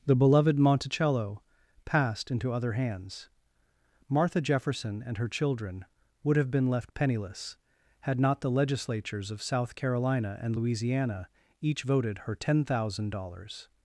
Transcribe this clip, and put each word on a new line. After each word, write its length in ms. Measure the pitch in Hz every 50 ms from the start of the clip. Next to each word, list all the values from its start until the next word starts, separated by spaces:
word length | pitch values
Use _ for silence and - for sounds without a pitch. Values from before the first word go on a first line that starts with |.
| _
The 100 | 143 135
beloved 420 | 123 135 135 139 147 151 160 151
Monticello 840 | 143 143 139 139 135 - 139 - - 165 151 135 120 107 101 104 - _ _ _ _ _ _ _ - _
passed 460 | - - 156 139 120 107 - - -
into 200 | 131 113 - 131
other 220 | 120 123 120 120 104
hands. 560 | 123 131 120 101 92 95 98 - - - _ _ _ _ _ _ _ _ _ _ _ _ _ _ _ _ _
Martha 320 | 135 147 170 170 - 185
Jefferson 640 | 139 143 143 131 - 147 127 - - 110 101 104 120
and 120 | 120 117
her 100 | 98 120
children 580 | 113 - - 156 143 135 117 110 95 92 95 90 _ _ _ _ _ _ _ -
would 140 | 147 147
have 120 | 151 143 131
been 180 | 127 139 131
left 260 | 127 123 120 - - _
penniless 640 | - 147 135 120 110 101 90 - - - - - _ _ _ _ _ _ _ _ _
had 180 | - 139 131 123
not 220 | 135 135 139 -
the 80 | - 135
Legislatures 800 | 123 135 143 139 139 123 - - 117 110 104 - - 104 98 101
of 140 | 110 101 -
South 320 | - 139 123 123 117 -
Carolina 640 | - - 131 123 120 123 131 135 127 110 98 101 -
and 140 | - 117
Louisiana 760 | 113 117 113 120 117 104 113 120 127 135 135 123 104 92 92 _ _ _ _ _ _ _
each 220 | - 151 147 -
voted 400 | - 123 135 135 117 110 101 -
her 140 | - - 107
ten 300 | - - - 151 151 143
thousand 460 | - 135 117 110 110 98 - 107 104
dollars. 580 | 101 101 92 90 87 90 98 104 - - - _ _ _